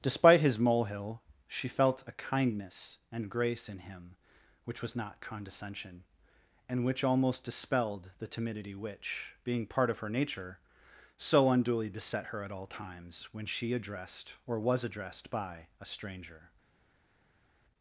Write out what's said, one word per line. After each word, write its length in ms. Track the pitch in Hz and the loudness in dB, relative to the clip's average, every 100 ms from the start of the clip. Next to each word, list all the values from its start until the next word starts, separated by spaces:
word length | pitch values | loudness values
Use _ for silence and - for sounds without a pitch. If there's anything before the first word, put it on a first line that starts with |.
Despite 400 | 135 - 165 170 | 0 8 10 10
his 160 | 151 110 | 8 4
molehill, 640 | 120 117 107 101 101 113 _ - _ | 4 4 0 -4 -8 -10 _ -20 _
she 200 | - 127 | -8 -4
felt 360 | - 135 127 - | 4 4 4 -10
a 40 | |
kindness 840 | - - 135 127 104 95 - - - _ | -12 -2 2 2 0 -6 -10 -12 -14 _
and 180 | 117 104 | -8 -4
grace 400 | 117 120 117 - | 0 0 0 -6
in 100 | 98 | -10
him 360 | 92 92 87 90 _ _ _ _ | -12 -14 -16 -20 _ _ _ _
which 180 | - - | -10 -6
was 140 | 113 | -4
not 260 | 120 104 - | -4 -6 -8
condescension, 840 | - 104 98 - 104 101 98 90 - _ _ _ _ _ - | -10 -8 -8 -10 -10 -10 -12 -16 -20 _ _ _ _ _ -4
and 160 | 123 | 0
which 180 | 120 131 | 0 2
almost 400 | 135 131 131 127 | 4 6 4 2
dispelled 680 | - - - 131 110 101 90 - | -6 -6 0 0 0 -4 -12 -12
the 80 | 110 | -8
timidity 460 | - 113 107 101 | -4 -4 -4 -8
which, 600 | 98 107 98 - - - - | -8 -8 -8 -8 -8 -10 -8
being 220 | - 120 | -2 -2
part 240 | 104 - 123 | 0 2 2
of 100 | 107 | 2
her 100 | 107 | -2
nature, 500 | 117 143 - 90 98 _ _ - - - _ | 0 -2 -4 -10 -14 _ _ -20 -20 -20 _
so 320 | - 151 131 | 4 6 8
unduly 400 | 127 117 117 107 | 6 4 0 -2
beset 380 | 104 - 107 - | -6 -4 -4 -4
her 180 | 107 | -8
at 80 | 101 | -8
all 160 | 95 98 | -8 -10
times 640 | - 98 87 87 - - | -10 -10 -12 -12 -12 -12
when 140 | 110 104 | -10 -6
she 280 | - 117 | -4 0
addressed 640 | 123 98 98 90 - - - - | -2 -2 -8 -10 -12 -14 -16 -4
or 140 | 113 | 0
was 240 | 113 127 | 2 2
addressed 460 | 117 104 92 - - | 0 -6 -8 -10 -6
by 380 | 113 95 85 85 _ | -6 -4 -10 -16 _
a 40 | - | -12
stranger. 640 | - 101 92 82 82 82 _ _ _ _ _ _ _ _ _ _ _ _ _ | -10 -8 -10 -12 -18 -20 _ _ _ _ _ _ _ _ _ _ _ _ _